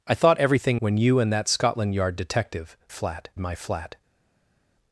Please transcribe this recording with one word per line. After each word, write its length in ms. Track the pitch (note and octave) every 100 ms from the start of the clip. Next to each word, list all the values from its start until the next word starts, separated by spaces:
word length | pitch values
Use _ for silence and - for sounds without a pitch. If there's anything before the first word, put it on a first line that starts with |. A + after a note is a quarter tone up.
| -
"I 80 |
thought 240 | A#2 E3 E3
everything 420 | C#3 C3+ - A#2+
when 180 | G#2 G#2+
you 220 | A#2+ C3
and 120 | A2
that 140 | G#2+ G#2+
Scotland 460 | - A#2+ A#2 G#2
Yard 220 | G2 F#2 F2
detective 640 | F2+ A#2+ G#2 F2 D#2+ - _
flat 420 | - G2 D#2+ - -
my 160 | F2+
flat. 420 | F2 - F2 D#2+ - _ _ _ _ _ _ _ _ _